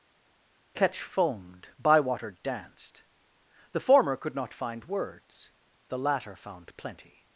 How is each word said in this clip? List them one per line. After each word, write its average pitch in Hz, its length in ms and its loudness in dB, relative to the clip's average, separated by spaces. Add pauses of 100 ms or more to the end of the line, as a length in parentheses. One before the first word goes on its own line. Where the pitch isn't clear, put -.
(760)
Ketch - 240 2
foamed. 101 760 -4
Bywater 127 640 4
danced. - 640 -8 (680)
The - 80 0
former 208 340 6
could 131 200 -6
not 131 180 -6
find 117 320 -6
words. 151 640 -8 (400)
The 131 80 -4
latter 131 400 -2
found 90 400 -16
plenty. - 480 -14 (120)